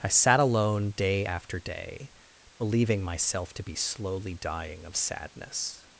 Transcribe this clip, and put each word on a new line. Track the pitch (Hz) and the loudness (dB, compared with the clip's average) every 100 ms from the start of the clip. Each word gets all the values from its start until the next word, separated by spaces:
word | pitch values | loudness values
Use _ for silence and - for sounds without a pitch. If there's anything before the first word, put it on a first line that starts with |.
I | 107 | 4
sat | - 127 131 | 6 8 8
alone | 139 113 107 104 104 | 6 4 4 2 0
day | - 98 98 | 0 2 2
after | 98 87 - 92 | 0 -6 -6 -8
day, | - 85 90 - 139 - - - - - | -8 -8 -10 -12 -14 -18 -20 -20 -20 -4
believing | 110 117 113 104 | 0 4 4 2
myself | 92 87 - 95 87 | 0 -2 -2 -2 -6
to | - | -8
be | - | -8
slowly | 78 - - 101 95 98 | -6 -4 -4 -4 -4 -6
dying | 87 82 82 80 80 | -6 -6 -6 -8 -10
of | 82 - | -8 -4
sadness. | - - 78 - - - - - - | -4 -6 -10 -12 -10 -6 -6 -10 -20